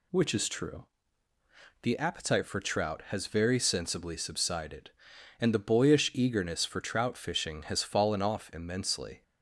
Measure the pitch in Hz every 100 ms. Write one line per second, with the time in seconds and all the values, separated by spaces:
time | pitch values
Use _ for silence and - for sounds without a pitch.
0 | _ 180 170 110 - - - 85 - _
1 | _ _ _ _ _ - - _ 120 117
2 | 160 - - 110 - 101 - 104 80 78
3 | - 101 - 107 110 127 - 92 82 87
4 | 85 82 - 82 - 85 76 76 - _
5 | - - - - 117 107 104 113 139 147
6 | - 131 127 107 87 82 - 95 - 110
7 | 123 120 - - 82 78 - 95 - 101
8 | 104 104 101 110 - 80 85 92 - -
9 | 57 - _ _